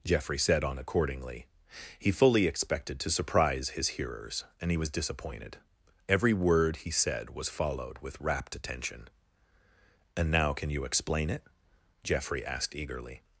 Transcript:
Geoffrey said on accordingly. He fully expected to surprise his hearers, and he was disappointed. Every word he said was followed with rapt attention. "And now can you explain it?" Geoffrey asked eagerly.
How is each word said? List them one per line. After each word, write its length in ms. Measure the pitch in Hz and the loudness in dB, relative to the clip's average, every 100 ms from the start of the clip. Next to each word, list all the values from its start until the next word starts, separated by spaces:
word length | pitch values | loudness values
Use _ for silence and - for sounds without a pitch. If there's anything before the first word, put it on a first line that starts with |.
Geoffrey 340 | - 82 - 71 | 2 0 2 -2
said 260 | - 78 | 2 2
on 140 | 69 65 | 2 -4
accordingly. 680 | 67 87 71 65 64 60 - _ _ - - - | 0 0 2 -2 -8 -12 -16 _ _ -18 -18 -2
He 140 | 101 | 0
fully 360 | 92 131 117 87 | 6 8 8 4
expected 520 | - - 73 - 69 | 0 -2 -2 -4 -6
to 100 | 80 | -2
surprise 600 | - - 90 76 65 64 | -2 2 4 4 2 -4
his 200 | - - | -4 -4
hearers, 540 | - 64 57 57 - - _ | -4 -6 -8 -8 -10 -12 _
and 120 | 85 | -2
he 60 | 82 | 0
was 120 | 78 | 0
disappointed. 680 | 82 - 65 - 57 53 - _ _ _ _ - | -4 -6 -6 -8 -10 -14 -16 _ _ _ _ 0
Every 240 | 98 117 | 4 4
word 440 | 101 87 82 80 78 | 4 6 6 4 0
he 140 | 85 | -4
said 380 | - - 58 58 | 0 0 -2 -6
was 180 | - 67 | -8 -8
followed 520 | - 76 71 62 - | -2 -2 -2 -6 -8
with 200 | 71 - | -12 -4
rapt 360 | 76 67 - | -2 -2 -4
attention. 540 | - - 62 60 60 57 _ _ _ _ _ _ _ _ _ _ - | -10 -8 -6 -8 -10 -18 _ _ _ _ _ _ _ _ _ _ -2
"And 120 | 82 | 2
now 240 | 80 76 | 4 4
can 160 | 73 76 | 0 -2
you 140 | 71 | -2
explain 460 | 65 - - 78 78 | 0 -2 0 0 0
it?" 140 | - - _ _ _ _ _ | -2 -8 _ _ _ _ _
Geoffrey 420 | - 90 - 69 | -2 -2 0 -4
asked 300 | 58 64 - | -4 -6 -6
eagerly. 460 | 71 71 62 60 64 _ _ | -6 -8 -8 -10 -16 _ _